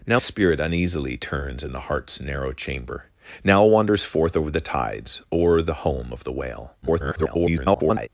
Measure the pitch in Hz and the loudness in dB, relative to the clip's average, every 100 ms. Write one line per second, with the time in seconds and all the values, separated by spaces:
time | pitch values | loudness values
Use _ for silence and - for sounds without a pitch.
0 | - 120 - - 92 76 80 85 87 85 | 2 0 0 2 2 2 0 0 0 -2
1 | 65 64 - 71 69 62 69 64 - 73 | -6 -8 -6 -6 -6 -8 -10 -10 -6 -6
2 | - - 71 69 65 65 - 67 60 - | -4 -6 -6 -6 -6 -6 -8 -8 -8 -12
3 | - _ - - 92 98 107 110 107 101 | -14 _ -20 -4 4 6 8 6 4 2
4 | - - 82 82 76 80 - 67 57 52 | 2 2 2 0 0 -4 -4 -4 -4 -6
5 | 55 - _ 85 85 82 80 78 82 65 | -6 -6 _ 2 4 4 2 -2 -2 -2
6 | 60 60 64 64 65 55 57 _ - 82 | -6 -10 -8 -6 -8 -10 -16 _ 0 0
7 | 71 76 80 82 87 82 - 98 78 107 | 0 -2 -2 2 2 2 2 2 2 0
8 | - | -2